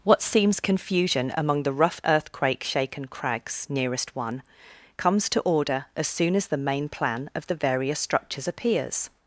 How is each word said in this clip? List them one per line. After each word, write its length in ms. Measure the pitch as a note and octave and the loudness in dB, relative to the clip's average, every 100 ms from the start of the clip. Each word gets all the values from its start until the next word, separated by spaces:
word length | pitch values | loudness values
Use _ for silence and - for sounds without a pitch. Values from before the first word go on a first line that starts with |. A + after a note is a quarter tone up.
What 200 | F#3+ A3+ | 6 4
seems 360 | - A3 G#3 G3 | 6 4 4 2
confusion 720 | - F#3+ - F3+ F3+ C3+ C3 - | 0 0 2 0 2 0 0 0
among 240 | D3+ D3 | 0 2
the 100 | C#3+ | 0
rough 300 | C3+ E3+ - | 2 2 2
earthquake 600 | - D#3 - - C3+ C3+ | 2 2 0 -2 0 0
shaken 420 | - C#3+ C3+ - | -2 -2 -2 -6
crags 640 | C3+ - C3 A#2 - - - | -10 -6 -4 -4 -6 -12 -4
nearest 460 | C#3 B2+ B2+ - | -2 0 -2 -6
one 260 | C#3 A#2 B2+ - - - - - - | -6 -6 -6 -12 -20 -20 -20 -18 -2
comes 320 | F3+ G3+ - | 2 2 0
to 100 | - | 0
order 460 | F#3 D#3+ D3 C3+ - - | 2 0 2 -2 -4 -6
as 100 | D3+ | -6
soon 300 | - E3+ G3 | 0 2 2
as 100 | - | 0
the 120 | C#3+ | -2
main 300 | C#3 C#3 D3 | 0 -2 -4
plan 440 | - C3+ A#2 C#3+ | -2 -2 -2 -6
of 140 | - - | -8 -6
the 80 | E3 | -2
various 420 | C#3 C3 C3+ C3+ | 0 0 0 -4
structures 500 | - - - - E3+ | 0 -2 -2 -6 -6
appears. 600 | - A#3+ F#3 B2+ - - _ | -2 0 0 -2 -6 -10 _